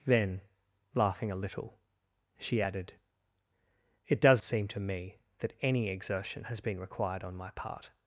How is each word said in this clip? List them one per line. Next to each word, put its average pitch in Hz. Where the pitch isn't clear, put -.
Then 104
laughing 104
a 95
little, 95
she 113
added, 98
"It -
does 131
seem 104
to -
me 95
that -
any 127
exertion 98
has 117
been 98
required 95
on 92
my 92
part." -